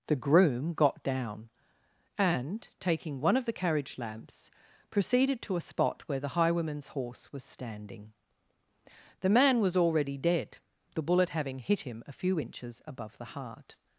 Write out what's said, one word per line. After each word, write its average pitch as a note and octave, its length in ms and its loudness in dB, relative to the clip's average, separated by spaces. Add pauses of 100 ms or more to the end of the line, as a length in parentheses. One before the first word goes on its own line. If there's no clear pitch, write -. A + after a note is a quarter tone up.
The D3+ 80 4
groom C#3+ 580 4
got D3+ 300 2
down, A2+ 460 -4 (680)
and, E3+ 500 0 (120)
taking D#3 420 -2
one F#3+ 160 4
of B3+ 80 0
the - 80 -2
carriage D#3 440 -2
lamps, A2+ 540 -10 (380)
proceeded B3+ 540 2
to F#3+ 120 -2
a E3+ 60 -2
spot - 460 -2
where C3+ 120 -2
the C3+ 100 -4
highwayman's E3 600 0
horse B2 420 -8
was C3+ 120 -8
standing. G#2+ 720 -10 (1080)
The F#3 80 2
man B3 320 6
was F#3 160 2
already D#3 400 2
dead, D3 400 0 (380)
the D#3+ 60 0
bullet F3 280 2
having C3+ 300 -4
hit G3 220 0
him A#2 240 -8
a D3 60 -14
few F#3 280 0
inches A#2+ 480 -8
above A2+ 320 -10
the - 180 -12
heart. C3 400 -12 (240)